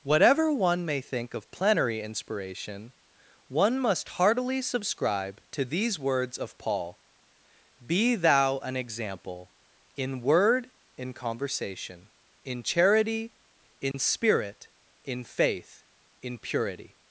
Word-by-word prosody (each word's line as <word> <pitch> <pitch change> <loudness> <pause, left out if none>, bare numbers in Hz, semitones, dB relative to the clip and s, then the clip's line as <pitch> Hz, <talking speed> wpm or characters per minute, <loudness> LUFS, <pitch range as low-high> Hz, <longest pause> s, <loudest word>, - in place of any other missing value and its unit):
Whatever 275 - +6
one 180 -10 +2
may 150 -4 -1
think 125 -2 -6
of - - -9
plenary 175 - +2
inspiration, 105 +1 -7 0.5
one 205 - +2
must 225 -8 -1
heartily 250 +8 +3
subscribe 105 - -2
to 140 - -1
these 185 - -1
words 130 -2 -1
of - - -8
Paul: 85 +1 -4 0.8
'Be 220 - +3
thou 140 -8 +4
an 130 -1 -6
example, 100 -7 -7 0.4
in 130 -2 -4
word, 210 - +4 0.3
in 130 0 -8
conversation, 115 -7 -5 0.3
in 125 -2 -6
charity, 220 - +3 0.4
in 135 0 -3
spirit, 130 - +1 0.3
in 125 -1 -6
faith, - - -1 0.4
in 125 -2 -7
purity. - - -4
135 Hz, 110 wpm, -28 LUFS, -, 0.8 s, Whatever